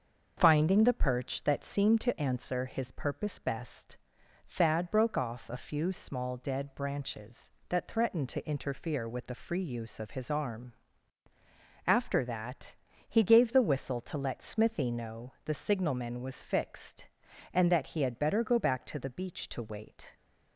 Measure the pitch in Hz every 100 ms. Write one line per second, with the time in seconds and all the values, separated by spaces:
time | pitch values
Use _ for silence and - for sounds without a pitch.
0 | _ _ _ - 165 151 156 196 220 247
1 | 139 123 135 - - 143 - - 208 226
2 | 240 - 143 123 - 127 127 - 131 -
3 | 147 - 208 - - 113 120 - - -
4 | _ _ _ _ - - 165 160 175 214
5 | 226 - 120 120 - 127 - 147 170 185
6 | - 131 127 127 - 135 143 - 139 143
7 | 139 113 104 117 - _ - 180 - 220
8 | 233 165 135 147 156 143 - 135 170 147
9 | 113 123 - 123 - 180 175 120 113 -
10 | 107 135 123 151 139 110 123 - _ _
11 | _ _ _ _ _ _ - - - 214
12 | - 156 120 113 113 131 - - _ _
13 | _ 226 202 226 247 262 202 135 - 123
14 | - 147 135 - - - 226 - 127 120
15 | 117 113 123 _ - 151 - 196 175 127
16 | 120 123 127 - - 175 - - - -
17 | - _ _ - - - 175 165 - 160
18 | 131 120 147 202 220 240 147 131 - 139
19 | 135 147 185 - - - 113 104 110 -
20 | - _ _ _ _